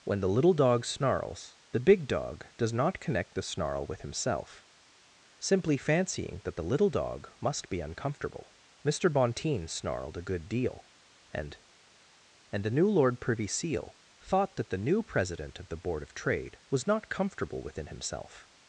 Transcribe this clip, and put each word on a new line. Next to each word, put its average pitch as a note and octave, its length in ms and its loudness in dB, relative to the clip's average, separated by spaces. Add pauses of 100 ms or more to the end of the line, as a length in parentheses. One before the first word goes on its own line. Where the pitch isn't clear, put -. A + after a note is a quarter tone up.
When G2+ 160 0
the F#2+ 100 2
little C#3+ 240 6
dog B2 300 4
snarls, - 720 -2 (160)
the B2 60 2
big E3+ 280 6
dog C#2+ 380 -4 (100)
does A2+ 160 0
not C3+ 300 0
connect G2 340 -2
the F#2+ 60 -2
snarl C#2+ 440 -4
with - 140 -8
himself, - 640 -6 (760)
simply F3 360 4
fancying D#3 680 0
that F2+ 100 -4
the E2 80 -4
little D3 260 4
dog C2+ 400 -2 (120)
must B2+ 260 -2
be F2 140 -4
uncomfortable. - 720 -8 (280)
Mister D#3 280 2
Bonteen B2 580 2
snarled C2+ 480 -6
a F2 60 -6
good F2+ 260 -4
deal, A#2 420 -2 (440)
and D2 240 -6 (920)
and G2+ 140 -4
the G#2+ 80 0
new D#3 160 4
Lord C3+ 320 4
Privy A2+ 260 0
Seal - 520 -4 (240)
thought G3 340 0
that - 140 -4
the F#2+ 80 -2
new D#3 260 2
President E2+ 560 -4
of - 80 -12
the E2 100 -6
Board E2 240 -4
of - 120 -14
Trade - 440 -4 (120)
was C3+ 180 0
not G#3+ 220 0
comfortable G2+ 520 -4
within D2+ 260 -8
himself. - 640 -10 (180)